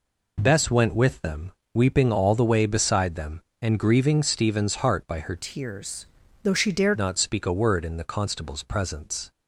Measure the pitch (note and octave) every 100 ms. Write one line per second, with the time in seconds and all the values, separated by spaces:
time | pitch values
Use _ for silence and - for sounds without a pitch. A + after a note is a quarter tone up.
0 | _ _ _ - G#2 D#3 - A#2+ A2+ A2
1 | B2+ - E2 D#2 F2+ _ _ A2+ B2+ C#3+
2 | B2+ G#2 F#2+ A2 A2+ A2+ G#2+ G#2+ - G2+
3 | F#2 D#2+ D#2 D#2+ _ _ A2+ G#2+ G#2+ B2
4 | C3+ D3+ D3 - A2 G#2+ G#2 - C3 F2+
5 | - E2 - F2 - C#3+ B2+ G2 - -
6 | - _ _ _ G3+ F#3+ G#3+ F3+ G3 G3+
7 | G2 F#2 - G#2 - F2+ A2+ F2+ E2 E2
8 | D#2+ - G2+ - D#2 D2+ - G#2+ F#2+ D2+
9 | D#2 - - _